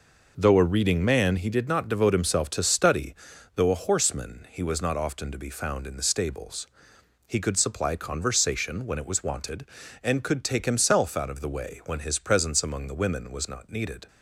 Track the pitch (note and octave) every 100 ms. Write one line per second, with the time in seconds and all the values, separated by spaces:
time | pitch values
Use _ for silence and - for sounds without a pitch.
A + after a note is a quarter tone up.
0 | _ _ _ - G#2 G2 F2+ G#2 F#2+ F2
1 | G2+ C3 F#2 F#2 G2+ A#2 B2+ E3 A2+ G#2+
2 | G#2+ F#2+ F2 E2+ D2+ - - - F3 D#2
3 | C2+ - - - - - F2+ F2+ - G3+
4 | - C#2+ A1+ A#1+ - - E2 D2+ E2+ D2+
5 | D2+ - C#2+ C2+ C#2+ - D#2+ C#2 C2+ C2+
6 | - - E2+ B1+ G1+ - - _ - -
7 | _ _ _ A2+ G#2+ G2 - - D2 E2+
8 | - D2+ A2 A#2+ - C2+ - D#2+ B2 D2+
9 | C#2+ F#2 D#2+ C2+ - D#2 - - - -
10 | A#2 C3+ - C#3+ - B2+ - A#2+ - G3+
11 | G#2+ - C#2 C#2 C#2+ C#2 A#1+ - - D#2
12 | D2 - - G2+ E2 D2 D#2+ C#2+ C#2 C#2+
13 | G2 C#2 A#1+ C2+ C2+ C2+ - A2 A2 -
14 | - _